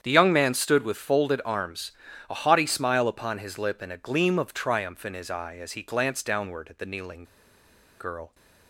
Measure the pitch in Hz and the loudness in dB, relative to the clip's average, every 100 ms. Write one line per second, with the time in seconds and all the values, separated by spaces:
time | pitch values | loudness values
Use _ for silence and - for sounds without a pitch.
0 | 123 151 185 160 139 123 - 143 113 101 | 6 6 8 6 4 0 4 4 4 -6
1 | - 143 143 135 113 104 87 85 - _ | 2 2 4 0 0 -2 -4 -8 -14 _
2 | - - - - 151 165 151 - 127 127 | -20 -20 -12 -2 4 4 4 0 2 4
3 | 120 - 117 104 101 92 104 101 92 90 | 2 -2 -6 -6 -8 -4 -2 -2 -8 -12
4 | - 143 180 180 139 - 131 110 95 90 | -4 0 2 2 -2 -4 -2 -2 -2 -8
5 | 107 92 87 87 85 87 85 110 - 117 | -10 -10 -8 -8 -8 -12 -12 -12 -4 0
6 | 131 127 - 104 98 85 78 - 98 95 | 0 -2 -4 -4 -4 -8 -12 -12 -10 -8
7 | 92 85 87 _ _ _ _ _ _ _ | -10 -14 -18 _ _ _ _ _ _ _
8 | 92 85 82 _ _ _ | -10 -10 -14 _ _ _